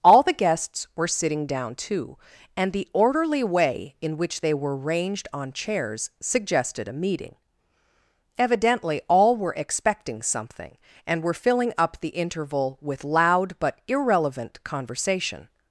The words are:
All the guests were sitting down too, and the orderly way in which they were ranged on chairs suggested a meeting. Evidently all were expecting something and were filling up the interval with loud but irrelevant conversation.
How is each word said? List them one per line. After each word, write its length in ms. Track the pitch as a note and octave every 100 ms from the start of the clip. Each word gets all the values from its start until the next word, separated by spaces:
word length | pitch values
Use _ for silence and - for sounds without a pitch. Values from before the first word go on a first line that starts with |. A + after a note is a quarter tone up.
All 200 | F3 A3+
the 100 | D#4+
guests 540 | - F#3 E3 - - -
were 120 | - E3+
sitting 380 | - D#3+ D3+
down 300 | C#3+ C3+ A#2+
too, 420 | A#2+ - G3 A#2+ - - - - -
and 160 | F#3
the 160 | G3 -
orderly 520 | F#3 A#3 D4+ D#4+ D4
way 520 | A3 F3 D#3 A#2+ G#2 _
in 160 | D#3 D#3
which 240 | E3+ -
they 120 | D#3+
were 220 | D3 C#3+
ranged 520 | C3+ C#3+ E3+ F#3 G3+ -
on 220 | C#3+ C3+
chairs 560 | - - G#3 A#2 G#2+ - _
suggested 680 | - B3+ G3+ D3+ B2 - G#2
a 60 |
meeting. 420 | C3+ F#3+ F3+ - - _ _ _ _ _ _ _ _ _ -
Evidently 640 | A#3+ A#3 A3+ A#3+ E3 D3+ -
all 300 | F3+ G#3+ A#3+
were 160 | F3+
expecting 680 | - D3 - G#3+ G3+ - A2
something 540 | - A#2 A2 - E2 - _ -
and 160 | - E3
were 120 | E3
filling 400 | E3+ A#3+ B3 A#3+ -
up 220 | E3 -
the 100 | E3
interval 680 | - E3+ E3 D3 C#3+ C3+ C3+
with 220 | D3 C3+
loud 520 | C#3+ D#3+ E3+ F3+ F#3 E3+
but 200 | D3 - -
irrelevant 760 | C4+ C4 F#3 D3 C3 A#2 -
conversation. 840 | - C#3+ B2 B2 F#3+ F#3+ - D2 - _ _